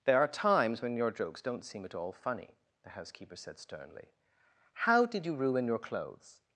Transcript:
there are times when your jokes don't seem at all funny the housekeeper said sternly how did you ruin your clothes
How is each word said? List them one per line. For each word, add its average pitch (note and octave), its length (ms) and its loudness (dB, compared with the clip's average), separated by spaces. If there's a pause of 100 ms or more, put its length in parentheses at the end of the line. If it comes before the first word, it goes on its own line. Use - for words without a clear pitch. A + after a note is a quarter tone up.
there C3 140 6
are D3 80 6
times C#3 540 4
when A#2+ 160 -2
your A#2 140 2
jokes F2+ 300 -4
don't B2 220 -6
seem G2+ 220 -10
at F2+ 100 -12
all F2+ 160 -4
funny - 460 -8 (260)
the F#2+ 60 -18
housekeeper F2+ 460 -14
said D#2 240 -14
sternly - 520 -14 (640)
how A#3+ 320 4
did G#3+ 200 -4
you E3 100 -2
ruin B2+ 320 2
your A#2 120 2
clothes - 640 -8 (140)